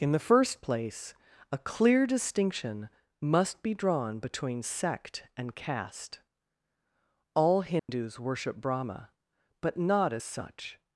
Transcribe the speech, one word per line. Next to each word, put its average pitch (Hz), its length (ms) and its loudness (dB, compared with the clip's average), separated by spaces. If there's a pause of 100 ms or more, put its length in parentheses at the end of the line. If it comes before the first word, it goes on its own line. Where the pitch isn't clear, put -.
In 143 120 2
the 156 140 0
first 254 340 6
place 113 520 -4 (380)
a - 80 -2
clear 254 480 4
distinction 190 840 0 (320)
must 160 400 2
be 220 140 -2
drawn 135 420 0
between 120 460 -4
sect - 760 -6
and 123 180 -6
caste. - 680 -6 (1120)
All 170 260 4
Hindus 127 580 -4
worship 123 380 -4
Brahma, 120 540 -6 (520)
but - 160 -2
not 175 360 2
as 113 100 -4
such. - 560 -12 (180)